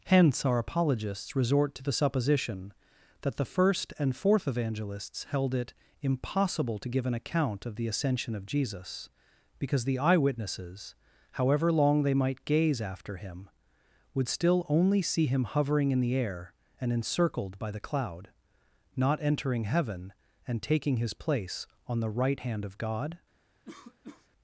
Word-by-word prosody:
Hence 175 -8 +6
our 125 -2 +3
apologists 115 -8 -1
resort 140 +2 +3
to 130 - -11
the 140 - -1
supposition 130 -7 +1 0.5
that - - -2
the - - -1
first 185 0 +2
and 135 -3 +1
fourth 200 +2 +3
Evangelists 110 -5 -4
held 135 -2 0
it 125 -1 -2 0.3
impossible 135 - 0
to 120 +5 -7
give 130 0 -1
an 125 - 0
account 120 -4 -2
of 115 -3 -6
the 115 -1 -3
ascension 125 0 -1
of 100 -2 -7
Jesus, 105 -9 -4 0.5
because 135 -2 0
the 130 0 0
eyewitnesses, 120 - +1 0.4
however 145 +6 +3
long 145 -1 +5
they 140 -1 +3
might 135 -1 0
gaze 150 -3 +3
after 95 -1 -7
him, 95 0 -12 0.6
would 130 -2 0
still 175 +4 +3
only 190 +6 +5
see 165 -2 +2
him 130 -1 +1
hovering 145 +3 +2
in 130 - +2
the 125 +1 +1
air 95 -8 -3 0.3
and 125 -2 -1
encircled 115 - 0
by 110 +1 -5
the 105 0 -8
cloud, 105 - -5 0.7
not 135 +4 +2
entering 135 -6 0
heaven 100 - -2 0.3
and 120 -3 -3
taking 145 -3 +1
his 115 -2 -2
place 120 - -3 0.2
on 120 -1 -1
the 110 -1 -1
right 130 +4 0
hand 115 -5 -4
of 100 0 -10
God? 125 +10 -4
130 Hz, 150 wpm, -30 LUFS, 110-145 Hz, 0.7 s, Hence